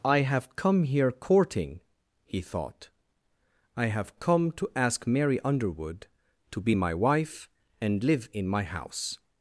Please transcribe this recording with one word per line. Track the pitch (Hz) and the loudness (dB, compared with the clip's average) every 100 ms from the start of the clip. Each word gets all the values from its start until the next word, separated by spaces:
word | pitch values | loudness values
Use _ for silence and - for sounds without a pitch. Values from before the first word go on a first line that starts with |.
"I | 135 143 | 4 2
have | 135 135 - - | 4 0 -2 -2
come | 190 196 | 2 4
here | 147 139 131 | 4 2 2
courting," | - - 190 180 107 73 87 _ _ _ _ | 0 4 4 4 -2 -4 -10 _ _ _ _
he | _ 95 | _ -6
thought; | 87 90 69 - - _ _ _ _ _ _ _ _ | -4 -6 -6 -12 -20 _ _ _ _ _ _ _ _
"I | - 117 | -4 -2
have | 107 101 _ | -2 -6 _
come | - 170 170 | 0 2 2
to | - 196 | -2 -6
ask | 131 123 - - | 0 0 0 0
Mary | 127 147 131 | 2 2 0
Underwood | 135 139 107 78 78 87 - _ _ _ _ | 0 0 0 -4 -8 -10 -16 _ _ _ _
to | - | -4
be | 104 | 0
my | 101 90 | 2 0
wife | 82 120 151 156 - - _ _ _ | 2 2 2 -2 -10 -20 _ _ _
and | 107 101 | -2 0
live | 127 147 107 | 2 0 -2
in | 107 95 | -6 -2
my | 101 | -2
house." | 90 85 - - - - _ _ | -4 -8 -10 -10 -10 -12 _ _